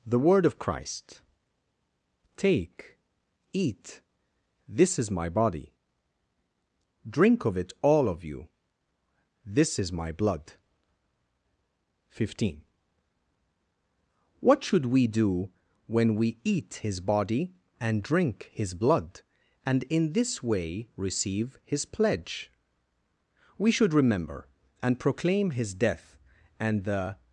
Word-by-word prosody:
The 120 +1 +1
word 180 +5 +6
of - - -2
Christ: - - -7 1.1
Take, - - -1 0.6
eat, - - -4 0.7
this 180 - +4
is 115 -6 -2
My 85 -3 -3
body; 85 - -1 1.3
drink 205 - +5
of - - +1
it, 90 0 -4
all 145 -1 +6
of 85 -1 -7
you, 75 -5 -11 1.0
this 155 +10 +2
is 95 -4 -2
My 85 -2 -6
blood. 85 -2 -2 1.6
Fifteen. - - -4 1.8
What 275 +2 +6
should 190 - +2
we 130 +1 +5
do 105 -4 0 0.4
when 115 0 +3
we 115 +1 0
eat 200 -8 -2
His 100 -4 -4
body 105 - 0 0.3
and 110 -2 0
drink 145 - -1
His 100 -5 -5
blood, - - +1 0.4
and 130 -1 +1
in 160 -1 +1
this 245 +3 0
way 105 -2 -3
receive 95 +6 -3
His 145 0 -2
pledge? 220 0 -2 1.0
We 210 +3 +3
should 225 -6 +4
remember 115 - +2 0.3
and 125 -1 +1
proclaim 180 +9 +1
His 120 -7 -4
death 85 -6 -2 0.4
and 110 -3 -1
the 95 -4 -3
115 Hz, 110 wpm, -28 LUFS, 95-155 Hz, 1.8 s, word